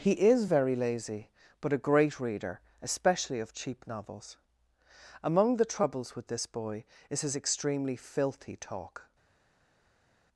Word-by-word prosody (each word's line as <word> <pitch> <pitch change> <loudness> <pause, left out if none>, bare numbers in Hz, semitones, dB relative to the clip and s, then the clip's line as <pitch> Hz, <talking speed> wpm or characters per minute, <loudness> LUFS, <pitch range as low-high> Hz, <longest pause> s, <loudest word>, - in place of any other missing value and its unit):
He 195 0 +5
is 220 +5 +6
very 140 -8 +3
lazy, 115 -3 -3 0.3
but 150 -1 0
a 135 - -1
great 145 -2 +5
reader, 110 -5 -5 0.2
especially 180 -8 +1
of 110 0 -7
cheap 130 -3 -8
novels. 105 -2 -11 0.8
Among 200 +10 +4
the 230 - +5
troubles 130 - -2
with 120 - -11
this 120 0 -2
boy 110 0 -7 0.2
is 145 -1 -1
his 145 -2 -1
extremely 140 -2 0
filthy 135 +2 -4
talk. - - -12
135 Hz, 135 wpm, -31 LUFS, 120-150 Hz, 0.8 s, is